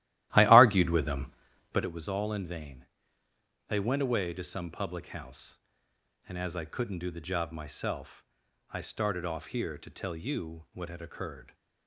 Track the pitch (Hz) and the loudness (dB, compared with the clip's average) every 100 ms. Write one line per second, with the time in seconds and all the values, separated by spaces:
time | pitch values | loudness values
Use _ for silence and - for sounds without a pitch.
0 | _ _ _ - 107 117 123 98 85 82 | _ _ _ 6 12 12 12 6 4 4
1 | 73 71 67 - _ _ _ 104 90 85 | 2 -2 -4 -12 _ _ _ -2 -2 -6
2 | 82 98 107 104 87 85 73 67 - _ | -4 -2 -2 -4 -4 -8 -8 -14 -20 _
3 | _ _ _ _ _ _ _ 104 101 139 | _ _ _ _ _ _ _ -2 0 0
4 | 135 113 87 85 87 95 87 - 95 87 | 0 0 0 -4 -6 -6 -6 -6 -6 -6
5 | - 82 71 - - - _ _ _ _ | -8 -12 -12 -14 -16 -20 _ _ _ _
6 | _ _ - 90 90 85 78 - 110 90 | _ _ -10 -4 -2 -4 -6 -6 -4 -4
7 | 90 82 82 90 82 82 73 - 110 76 | -6 -8 -4 -2 -2 -6 -8 -6 -4 -6
8 | 69 - _ _ _ _ _ 92 - - | -10 -20 _ _ _ _ _ -10 -8 -2
9 | 104 90 85 82 - 123 90 73 - - | -2 0 -4 -6 -6 -4 -4 -6 -14 -8
10 | 98 82 104 139 82 82 - 92 85 85 | -8 -6 -6 -6 -6 -10 -14 -10 -10 -8
11 | 82 - 87 69 - _ _ _ | -12 -8 -8 -8 -20 _ _ _